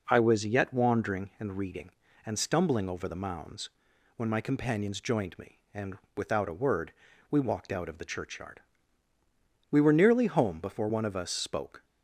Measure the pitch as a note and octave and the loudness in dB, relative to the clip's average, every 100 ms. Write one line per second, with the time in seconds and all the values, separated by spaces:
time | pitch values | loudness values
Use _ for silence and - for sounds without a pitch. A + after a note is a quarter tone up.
0 | - A#2+ A#2 A2 G#2 B2 - B2+ B2 A#2 | 4 4 6 4 4 0 2 2 4 2
1 | G2+ F#2+ F#2+ _ G#2+ F#2+ F#2+ E2 E2 _ | 0 -4 -6 _ -8 -6 -6 -8 -14 _
2 | _ _ - G#2+ - D#3 F3+ A#2 F#2+ F2+ | _ _ -8 -6 0 2 2 2 0 -4
3 | F2+ F2+ F#2+ E2+ - - - _ _ _ | -6 -6 -6 -8 -10 -14 -14 _ _ _
4 | _ - A2+ A2 B2 C3+ B2 G#2+ G#2 G2 | _ -6 -2 -2 -2 -4 -2 -2 -2 -6
5 | - A2 F#2+ - - _ _ G#2 G2 F#2+ | -2 -2 -2 -10 -20 _ _ -10 -10 -12
6 | _ - F#2+ G#2+ F2+ E2 C3+ F#2 D#2 _ | _ -10 -2 0 -2 -2 0 0 -4 _
7 | - _ _ D3 B2 F#2+ - F#2+ E2+ D#2+ | -20 _ _ 0 0 -4 -4 -6 -6 -10
8 | E2+ - D#2 - - - _ _ _ _ | -10 -8 -8 -12 -14 -18 _ _ _ _
9 | _ _ _ _ _ _ _ D3 D3+ D3+ | _ _ _ _ _ _ _ 4 6 8
10 | G#3 A#3 A3+ E3+ A2+ E2 F#2+ - G#2+ A2 | 6 6 2 2 2 0 -8 -4 -2 0
11 | A2 F#2 F2 - - D2+ C2 - _ _ | 0 -2 -6 -6 -4 -6 -6 -16 _ _